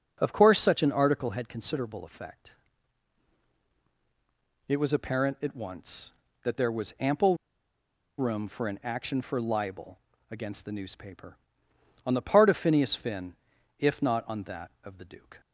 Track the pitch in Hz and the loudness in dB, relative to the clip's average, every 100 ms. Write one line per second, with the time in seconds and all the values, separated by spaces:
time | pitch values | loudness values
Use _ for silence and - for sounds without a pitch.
0 | _ _ 143 - 214 202 - 160 147 135 | _ _ -4 8 8 8 4 2 2 4
1 | 143 147 123 104 117 117 - 143 117 110 | 2 2 -2 -6 -8 -10 -6 -6 -6 -8
2 | 87 - 85 - - _ _ _ _ _ | -12 -14 -16 -16 -20 _ _ _ _ _
3 | _ _ _ _ _ _ _ _ _ _ | _ _ _ _ _ _ _ _ _ _
4 | _ _ _ _ _ _ - 143 147 143 | _ _ _ _ _ _ -4 -2 2 0
5 | - 131 139 139 147 131 98 87 - - | 0 0 0 -2 -8 -6 -10 -10 -14 -18
6 | - _ _ _ 123 113 120 113 104 - | -18 _ _ _ -6 -2 -2 -2 -6 -4
7 | 131 147 196 175 _ _ _ _ _ _ | -2 2 2 2 _ _ _ _ _ _
8 | _ - 123 107 104 - 110 101 123 120 | _ -4 -2 -2 -6 -6 -6 -6 -6 -6
9 | - 135 - 131 113 107 101 95 - - | -4 -6 -4 -4 -2 -2 -2 -8 -16 -20
10 | _ _ _ 110 107 104 - 104 92 - | _ _ _ -10 -8 -8 -8 -8 -10 -12
11 | 101 90 90 - _ _ _ _ _ _ | -18 -16 -20 -20 _ _ _ _ _ _
12 | 127 127 - 202 214 175 170 151 135 - | -2 -2 6 8 8 4 4 4 2 0
13 | 120 98 90 - _ _ _ _ 143 - | -2 -6 -10 -14 _ _ _ _ 0 2
14 | 139 117 - 107 98 90 87 _ 101 92 | 0 0 -2 -8 -8 -12 -14 _ -18 -16
15 | 90 - _ - _ | -18 -20 _ -20 _